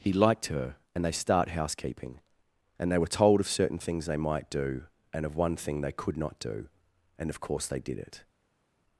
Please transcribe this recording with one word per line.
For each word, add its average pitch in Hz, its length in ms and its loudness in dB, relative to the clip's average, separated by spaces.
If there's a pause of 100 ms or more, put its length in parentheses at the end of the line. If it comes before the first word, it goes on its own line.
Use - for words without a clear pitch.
He 101 100 2
liked 107 360 4
her 69 300 -4 (180)
and 87 100 0
they 82 60 2
start 90 380 2
housekeeping, 71 720 -6 (580)
and 90 120 0
they 90 60 4
were 82 80 4
told 104 340 6
of 98 80 2
certain 85 300 0
things 85 300 -4
they 78 100 0
might 76 320 -2
do 67 360 -4 (280)
and 78 140 -4
of 73 80 -8
one 82 200 2
thing 73 260 -4
they 69 100 -4
could - 260 -4
not 73 220 -6
do 53 300 -8 (480)
and 80 120 -4
of 73 100 -10
course 73 260 -4
they 67 140 -4
did 64 180 -8
it. - 240 -16 (760)